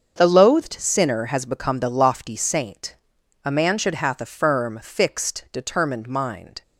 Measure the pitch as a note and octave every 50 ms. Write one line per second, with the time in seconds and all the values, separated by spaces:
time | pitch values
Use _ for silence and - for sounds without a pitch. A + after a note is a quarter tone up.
0 | _ _ _ - F3 F3 F3 F3+ G3 A3+ D4 E4 - - - - - - - G#3+
1 | F3 C#3+ A#2+ A2 A#2 C3+ C#3+ C3 B2+ B2 C3 - - C#3 C3 B2+ B2 B2 B2 C3
2 | C3+ C3 A#2+ - - - A2 - - - - D#3+ B2+ G2+ - _ - - - _
3 | _ _ _ _ _ _ _ _ _ C#3+ C#3 D3 D#3+ F3 G3 A3 - G3+ D#3+ C3
4 | D#3 C#3 B2 - A#2 - - - - D#3 C#3+ B2+ A#2+ A#2 G#2+ A2 - - - -
5 | G3 - _ - - - - - - _ - C3+ B2 - - F3+ E3 D3 C3 A2+
6 | A2 B2 C3 C3+ C3+ B2 G#2 F2+ F2 E2 - - _ _ _